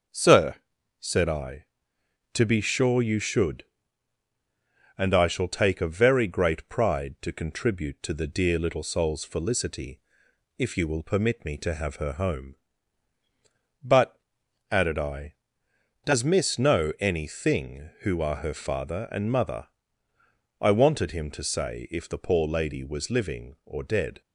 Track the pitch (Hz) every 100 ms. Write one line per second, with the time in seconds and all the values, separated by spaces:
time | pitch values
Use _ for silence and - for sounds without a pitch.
0 | _ - - 120 73 - _ _ _ _
1 | - 98 82 78 65 69 _ _ _ _
2 | _ _ _ - 110 113 - - 127 123
3 | 117 107 - - 85 65 - _ _ _
4 | _ _ _ _ _ _ _ _ _ -
5 | 95 92 85 - 90 - 101 92 82 85
6 | 123 135 107 87 87 80 _ - 107 73
7 | 69 - - - 80 - 120 92 73 -
8 | - 80 78 95 90 82 82 80 76 90
9 | 80 76 - - 110 120 87 - 65 65
10 | _ _ _ _ _ - 131 - 80 80
11 | - 98 113 117 80 73 87 78 76 -
12 | 73 69 95 69 67 - _ _ _ _
13 | _ _ _ _ _ _ _ _ 127 135
14 | 117 _ _ _ _ _ _ 101 85 78
15 | 73 71 73 _ _ _ _ _ _ _
16 | - 135 135 185 - - 135 110 76 -
17 | 101 82 76 - 156 120 64 65 78 _
18 | 104 85 78 71 78 69 - 67 71 85
19 | 117 104 104 127 98 57 - _ _ _
20 | _ _ _ _ _ _ 107 104 143 147
21 | 87 80 76 - 73 - 65 60 62 85
22 | - 85 - 87 78 82 80 71 67 73
23 | - 123 90 60 60 - _ 71 69 107
24 | 67 - _